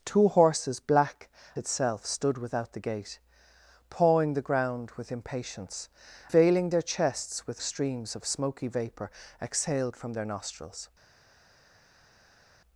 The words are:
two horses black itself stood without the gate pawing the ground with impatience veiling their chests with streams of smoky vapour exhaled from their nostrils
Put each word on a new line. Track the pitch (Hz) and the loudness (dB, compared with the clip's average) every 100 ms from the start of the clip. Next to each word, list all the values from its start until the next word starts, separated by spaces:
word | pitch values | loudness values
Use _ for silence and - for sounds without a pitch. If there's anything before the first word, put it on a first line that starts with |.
two | - 202 202 | 2 4 6
horses | 180 160 151 - 123 | 8 6 6 -4 -6
black | - 143 143 - - - - - | 4 4 4 -2 -20 -20 -12 -10
itself | - - 127 107 | -6 -2 -2 -2
stood | - - 139 127 | -8 -2 -2 -2
without | 120 123 117 | -4 -4 -6
the | 113 | -8
gate | 117 107 98 - _ _ _ _ _ _ _ | -6 -6 -8 -18 _ _ _ _ _ _ _
pawing | - 170 160 151 | 2 4 6 2
the | 143 | -2
ground | 135 139 127 123 117 | 0 0 0 -4 -10
with | - 120 | -12 -10
impatience | 120 - 127 123 - 92 - - _ - - - | -10 -8 -10 -8 -12 -12 -12 -16 _ -20 -20 4
veiling | 165 170 180 180 | 6 6 4 2
their | 170 | -2
chests | - - 156 - - - - | -2 0 0 0 -10 -10 -10
with | 117 | -8
streams | - - 139 127 110 110 | -8 -4 -4 -4 -8 -8
of | - | -8
smoky | - 139 - 127 | -4 -4 -4 -4
vapour | 123 117 - 101 - - - | -4 -4 -8 -12 -12 -20 -12
exhaled | 120 - - 139 127 - | -6 -4 -2 -2 -2 -6
from | 123 | -8
their | 113 107 | -6 -6
nostrils | 101 - - 80 - - _ _ _ _ _ _ _ _ _ _ _ _ _ _ _ _ _ _ | -6 -8 -12 -14 -14 -18 _ _ _ _ _ _ _ _ _ _ _ _ _ _ _ _ _ _